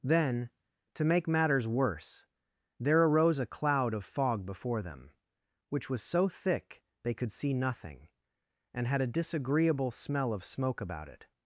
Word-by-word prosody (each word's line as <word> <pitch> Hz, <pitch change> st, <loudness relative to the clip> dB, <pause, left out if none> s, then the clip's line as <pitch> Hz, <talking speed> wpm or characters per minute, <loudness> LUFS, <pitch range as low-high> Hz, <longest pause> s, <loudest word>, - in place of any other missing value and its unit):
Then, 130 Hz, -5 st, +2 dB, 0.5 s
to 155 Hz, -, 0 dB
make 170 Hz, +2 st, +3 dB
matters 160 Hz, -7 st, +3 dB
worse, 115 Hz, -, -2 dB, 0.5 s
there 155 Hz, +6 st, +5 dB
arose 160 Hz, -1 st, +5 dB
a 130 Hz, -, 0 dB
cloud 135 Hz, -1 st, 0 dB
of 105 Hz, -2 st, -4 dB
fog 120 Hz, -5 st, -1 dB
before 110 Hz, +4 st, -4 dB
them, 75 Hz, -7 st, -13 dB, 0.6 s
which 145 Hz, -2 st, -3 dB
was 130 Hz, -4 st, -2 dB
so 175 Hz, -, +3 dB
thick 185 Hz, -, -3 dB, 0.2 s
they 120 Hz, -, -1 dB
could 115 Hz, +1 st, -4 dB
see 140 Hz, +6 st, -1 dB
nothing, 125 Hz, -, -4 dB, 0.6 s
and 120 Hz, 0 st, -3 dB
had 140 Hz, +1 st, +1 dB
a 130 Hz, -, +1 dB
disagreeable 150 Hz, -1 st, +1 dB
smell 135 Hz, 0 st, -2 dB
of 100 Hz, -3 st, -6 dB
smoke 130 Hz, -1 st, -2 dB
about 80 Hz, -4 st, -7 dB
it. -, -, -19 dB
130 Hz, 155 wpm, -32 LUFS, 115-150 Hz, 0.6 s, there